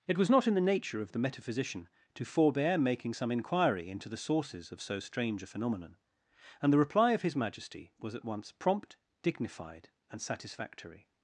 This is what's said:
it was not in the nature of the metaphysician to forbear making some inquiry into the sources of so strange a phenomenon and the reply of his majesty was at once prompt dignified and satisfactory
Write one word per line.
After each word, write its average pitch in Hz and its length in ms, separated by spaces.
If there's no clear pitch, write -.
it 175 100
was 185 120
not 262 180
in 214 80
the 185 60
nature 180 400
of 104 100
the 117 80
metaphysician 120 680
to 127 100
forbear 156 520
making 123 360
some 117 200
inquiry 120 580
into 95 180
the 110 100
sources 143 540
of 87 100
so 101 180
strange 110 440
a - 20
phenomenon 104 520
and 143 100
the 143 60
reply 208 340
of 220 100
his 160 140
majesty 101 640
was 113 160
at 120 80
once 107 280
prompt - 440
dignified 85 680
and 110 120
satisfactory - 880